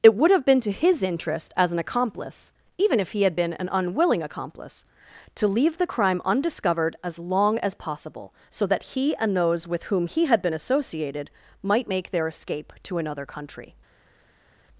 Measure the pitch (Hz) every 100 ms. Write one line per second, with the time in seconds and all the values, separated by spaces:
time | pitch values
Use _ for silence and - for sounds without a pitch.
0 | 226 196 330 381 269 262 214 196 339 311
1 | 185 170 - 156 - - 180 170 160 240
2 | 247 - 123 - - _ _ - 403 254
3 | 185 214 196 165 170 165 180 185 180 202
4 | 349 196 151 - 135 - - - - _
5 | - - - - 208 202 302 311 359 -
6 | 196 180 - 233 330 - 180 165 160 -
7 | 180 170 175 185 208 220 190 - - 147
8 | 156 110 101 _ _ - 190 190 - 262
9 | 277 - 220 185 170 170 170 170 - 190
10 | 175 - 320 220 175 160 - 277 - 156
11 | 147 139 143 _ - - 196 220 - 185
12 | 180 175 160 - - 151 151 - - 175
13 | 156 147 139 - 147 - - - _ _
14 | _ _ _ _ _ _ _